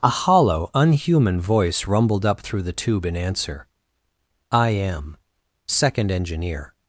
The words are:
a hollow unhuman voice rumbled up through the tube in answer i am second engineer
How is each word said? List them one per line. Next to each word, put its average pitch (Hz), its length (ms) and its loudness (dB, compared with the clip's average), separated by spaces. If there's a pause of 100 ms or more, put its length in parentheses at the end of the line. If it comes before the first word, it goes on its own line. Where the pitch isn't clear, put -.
a 127 60 4
hollow 113 640 2
unhuman 143 640 2
voice 92 480 0
rumbled 104 380 2
up 104 160 0
through 101 220 -6
the 87 100 -6
tube 104 320 -2
in 87 140 -4
answer 87 500 -6 (840)
i 117 200 2
am 87 480 -4 (500)
second 117 420 0
engineer 85 640 -4 (160)